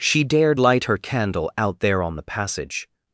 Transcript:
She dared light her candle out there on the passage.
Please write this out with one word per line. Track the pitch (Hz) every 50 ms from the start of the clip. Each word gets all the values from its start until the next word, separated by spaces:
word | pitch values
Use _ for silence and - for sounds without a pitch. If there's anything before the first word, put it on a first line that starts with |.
| -
She | - - 156 147
dared | 127 151 156 160 151 151
light | 127 127 123 127 127
her | - - 107
candle | 92 - - 135 123 107 98 87 87 80 - _
out | - 107 101 90 _
there | - 101 98 92
on | 87 85 82
the | 76
passage. | 73 - - 107 101 98 - - 71 71 - - - _ _ _ _ _